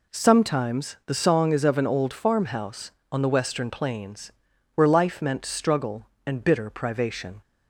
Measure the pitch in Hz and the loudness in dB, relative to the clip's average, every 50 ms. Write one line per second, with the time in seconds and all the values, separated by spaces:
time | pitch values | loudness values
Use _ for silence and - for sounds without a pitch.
0 | _ _ - - - 233 226 226 214 - 151 135 123 117 117 131 143 - - _ | _ _ -10 2 6 6 6 6 4 2 0 -2 -2 -2 -4 -4 -6 -8 -14 _
1 | _ - 139 - - 185 165 160 160 160 156 143 139 151 131 143 135 113 131 139 | _ -6 -6 0 2 4 4 4 4 2 2 4 2 2 2 2 0 0 0 0
2 | 135 127 - - - 220 226 220 190 127 - 113 107 101 - - - - _ _ | 0 -2 -4 -2 -2 0 0 0 -2 -2 -4 -8 -8 -8 -12 -14 -16 -18 _ _
3 | _ _ - 135 135 135 135 135 123 - - - 123 117 - - 151 135 120 107 | _ _ -4 -2 0 2 2 0 0 -2 -6 -6 -6 -6 -4 -4 -4 -4 -4 -6
4 | 101 98 107 - - - _ _ _ _ _ _ _ _ _ - 156 151 156 170 | -10 -12 -14 -16 -18 -20 _ _ _ _ _ _ _ _ _ 4 4 6 6 4
5 | 175 180 - - 156 139 135 127 - - - - - 165 151 143 127 110 104 110 | 2 0 -4 -4 -4 -4 -4 -4 -6 -10 -10 -4 0 0 0 0 -2 -6 -8 -10
6 | - _ _ _ _ 135 135 123 110 - 160 117 107 107 _ - - 120 113 113 | -14 _ _ _ _ -6 -6 -2 2 0 0 0 0 -10 _ -6 -6 -6 -2 -2
7 | 123 113 - - - 92 95 104 _ _ _ _ _ | -4 -4 -4 -8 -12 -12 -14 -16 _ _ _ _ _